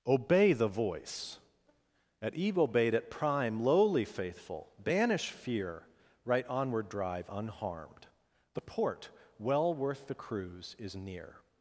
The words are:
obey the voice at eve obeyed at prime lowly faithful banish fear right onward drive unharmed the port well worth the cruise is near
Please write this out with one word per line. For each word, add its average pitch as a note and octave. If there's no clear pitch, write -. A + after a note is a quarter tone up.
obey E3
the A2+
voice G2
at G#2+
eve F#3+
obeyed A#2
at -
prime C#3
lowly E3+
faithful F2+
banish F#3
fear F#2+
right B2
onward B2+
drive F2+
unharmed G2
the -
port -
well C#3+
worth C#3
the -
cruise F2+
is G2
near F#2